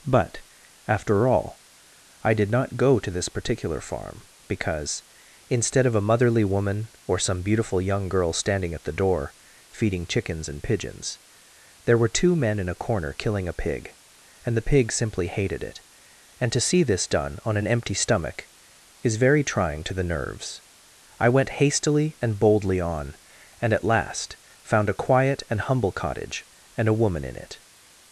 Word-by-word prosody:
But, - - +2 0.5
after - - +2
all, - - +1 0.6
I 110 - +5
did 105 -2 +1
not 125 +2 0
go 130 -1 +5
to 105 - -6
this 90 -1 -3
particular - - -4
farm, - - -10 0.2
because, 75 -2 -3 0.5
instead 130 +2 +3
of 125 -3 +2
a 105 - +3
motherly 115 +2 +4
woman 100 +2 -1 0.2
or 90 - +1
some 95 -3 0
beautiful 105 -2 +1
young 100 0 -2
girl 90 -2 +1
standing 95 -4 0
at 80 - -11
the - - -4
door 95 +3 -1 0.3
feeding 95 -6 -2
chickens 80 -1 -3
and 70 0 -11
pigeons, - - -4 0.7
there 120 - +6
were 115 -1 +3
two 180 +7 +4
men 110 -9 +1
in 90 -2 -3
a 85 - -4
corner 95 - -3
killing 100 -3 -3
a 85 - -5
pig, - - -6 0.5
and 115 -1 0
the - - +2
pig 125 -1 +3
simply 100 -7 -1
hated 95 +1 -3
it; - - -11 0.6
and 125 -2 0
to 125 - +1
see 180 +7 +5
this 95 - +1
done 70 0 -2
on 110 -2 0
an 105 +1 0
empty 120 -2 0
stomach 100 - 0 0.5
is 120 -3 +2
very 140 +5 +6
trying 80 - -1
to 95 - -5
the 95 0 -2
nerves. 85 -1 -6 0.6
I 115 - +6
went 135 +2 +3
hastily 150 +1 +3
and 115 -4 -1
boldly 105 -3 +4
on, 80 -5 -5 0.5
and - - +1
at - - +2
last - - 0 0.3
found 105 -1 +2
a 100 - 0
quiet 135 +3 +3
and 115 -4 -1
humble 125 -5 +1
cottage - - -6 0.3
and 115 - 0
a 110 - +5
woman 105 -10 +1
in 65 -2 -9
it. - - -14
105 Hz, 175 wpm, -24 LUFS, 90-120 Hz, 0.7 s, there